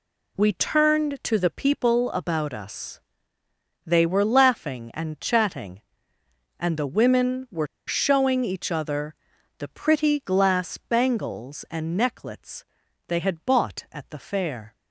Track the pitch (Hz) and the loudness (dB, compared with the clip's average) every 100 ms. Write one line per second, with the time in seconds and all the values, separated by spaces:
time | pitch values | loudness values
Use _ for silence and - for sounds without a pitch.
0 | _ _ _ - 214 - - 302 302 311 | _ _ _ 0 0 2 0 2 4 2
1 | 302 277 - 214 175 - 277 285 240 240 | 0 -4 -2 0 0 0 0 2 2 2
2 | 240 175 170 160 151 117 95 - - - | 0 -2 -2 -2 -2 -6 -10 -12 -14 -16
3 | _ _ _ _ _ _ _ _ - 170 | _ _ _ _ _ _ _ _ 0 2
4 | 170 190 208 254 262 240 143 127 117 - | 4 2 2 4 4 2 -8 -8 -8 -6
5 | 160 156 - 233 214 143 98 95 _ _ | -6 -6 -2 0 0 -4 -10 -12 _ _
6 | _ _ _ _ _ _ 170 151 143 170 | _ _ _ _ _ _ -2 -2 -2 2
7 | 247 254 254 254 262 170 151 _ - - | 2 4 0 -4 -6 -6 -6 _ -8 -4
8 | - 277 269 262 240 185 - 165 156 147 | 2 2 2 0 -2 -4 -4 -4 -2 -4
9 | 151 - _ _ _ _ 143 - - 311 | -6 -12 _ _ _ _ -12 -2 2 4
10 | 302 294 - 185 196 185 180 - _ 233 | 2 0 0 2 4 2 -2 -14 _ 2
11 | 254 233 135 101 127 147 - 170 160 175 | 2 0 -2 -6 -10 -14 -8 -4 -2 0
12 | 247 - 135 107 - - _ _ _ _ | 0 -2 -12 -12 -14 -20 _ _ _ _
13 | _ 170 180 165 - 262 117 - - 151 | _ -2 0 -2 2 2 2 -6 -12 -14
14 | - 143 - 196 175 123 107 _ _ | -12 -14 -6 -4 -2 -6 -12 _ _